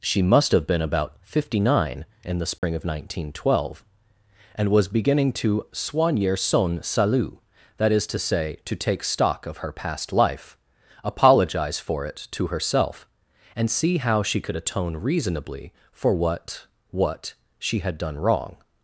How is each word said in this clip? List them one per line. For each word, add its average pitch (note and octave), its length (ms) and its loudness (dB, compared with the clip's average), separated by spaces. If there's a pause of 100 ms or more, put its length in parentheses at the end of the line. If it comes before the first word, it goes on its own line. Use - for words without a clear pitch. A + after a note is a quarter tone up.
She G2 200 0
must A2+ 280 4
have F2 140 4
been E2+ 160 0
about D#2 400 -2
fifty - 380 -2
nine E2+ 460 0 (180)
in F2+ 160 -4
the E2 80 -2
spring - 260 -4
of D#2+ 100 -4
nineteen D#2 480 -6
twelve, F2 540 -2 (720)
and G#2 160 2
was G#2 160 6
beginning C3+ 460 2
to G#2 400 0
"soigner A#2+ 680 0
son F2 420 0
salut," A2 580 0 (360)
that G#2+ 160 2
is G#2+ 160 2
to G2 120 -4
say D#2 440 -2
to G#2 140 -6
take G2+ 260 -2
stock - 420 0
of D#2 120 -8
her D2+ 160 -8
past - 400 -6
life, F#2+ 440 0 (460)
apologize F#2 760 4
for D2 260 -4
it - 260 -12
to F2+ 160 -2
herself E2+ 600 -2 (460)
and A#2 160 0
see F3 280 0
how A#2 220 2
she G2+ 200 -2
could E2 160 -6
atone E2+ 400 -4
reasonably F2 760 -4 (220)
for A#2+ 200 0
what E2+ 520 -2 (260)
what F2+ 440 -2 (220)
she - 220 -4
had F2 180 -4
done D#2 200 -6
wrong. F2 400 -2 (260)